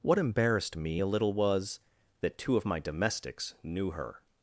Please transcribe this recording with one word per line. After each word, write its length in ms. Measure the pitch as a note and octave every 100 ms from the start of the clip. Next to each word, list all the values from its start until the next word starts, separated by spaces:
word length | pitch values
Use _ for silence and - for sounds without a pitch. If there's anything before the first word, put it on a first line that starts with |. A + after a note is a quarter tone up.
What 160 | B2+ F#3+
embarrassed 580 | D3 A2 A#2 A2 -
me 260 | E2 D#2+ E2
a 80 | G2
little 260 | G#2 G#2+
was, 480 | G2+ G2+ G2 G2 - _ _ _ _
that 180 | E2+ -
two 180 | - A#2
of 80 |
my 140 | G#2 E2
domestics 760 | D#2 D2+ G#2+ - C2 - - -
knew 280 | - F2 F#2+
her. 300 | E2 A#1+ - _ _